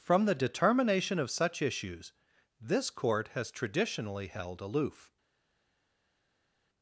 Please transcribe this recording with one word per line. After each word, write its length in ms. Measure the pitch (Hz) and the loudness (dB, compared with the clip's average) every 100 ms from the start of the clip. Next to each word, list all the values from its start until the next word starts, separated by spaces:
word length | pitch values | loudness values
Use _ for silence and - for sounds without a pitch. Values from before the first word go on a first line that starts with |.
From 240 | - 180 | 4 4
the 80 | 214 | 6
determination 840 | 147 - - 185 247 240 190 - 185 | 2 0 4 4 6 4 2 0 -2
of 100 | 127 | -2
such 320 | - 170 - | 0 -2 0
issues, 500 | 139 - 98 85 - _ _ _ _ _ | -2 -2 -8 -10 -14 _ _ _ _ _
this 300 | 110 214 - | -2 -2 -2
Court 380 | - 123 107 110 | -2 0 2 0
has 220 | 131 117 | -6 -6
traditionally 800 | - 117 139 226 - 107 98 98 | -4 -4 -2 -2 -2 -6 -6 -6
held 300 | 95 90 90 | -8 -8 -8
aloof. 520 | 101 135 131 - - _ _ _ _ _ _ _ _ _ _ _ _ _ _ _ _ _ | -4 -2 -2 -6 -20 _ _ _ _ _ _ _ _ _ _ _ _ _ _ _ _ _